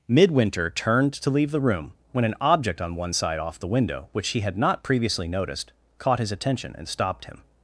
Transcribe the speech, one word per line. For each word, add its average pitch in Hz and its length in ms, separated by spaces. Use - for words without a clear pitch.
Midwinter 120 600
turned 131 440
to - 160
leave 143 220
the 151 100
room, 104 320
when 123 140
an 110 160
object 135 400
on 85 140
one 87 180
side 82 260
off 78 220
the 87 80
window, 87 440
which - 180
he 120 100
had 98 180
not 156 240
previously 113 460
noticed, 87 440
caught 123 220
his 107 120
attention 117 460
and 80 100
stopped - 380
him. - 160